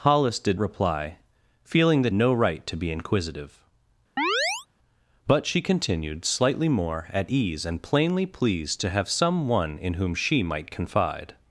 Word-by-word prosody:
Hollis 145 -5 +4
did 100 -2 0
reply, 85 -6 -2 0.5
feeling 165 -3 +4
that 120 -5 +1
no 120 +6 +4
right 110 -10 +1
to 85 - -6
be 85 0 -3
inquisitive. 80 -4 -4 1.7
But - - +4
she 175 - +1
continued, 85 - -2
slightly 140 +5 +2
more 85 - -1
at 95 0 -2
ease 95 - -1
and 85 +1 -6
plainly 170 +6 +2
pleased 100 - -2
to 105 - 0
have 100 +1 -1
some 170 - +2
one 90 -11 0
in 90 +2 -4
whom 90 -1 -3
she 85 - +2
might 75 -2 -5
confide. - - -3
100 Hz, 150 wpm, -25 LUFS, 85-135 Hz, 1.7 s, Hollis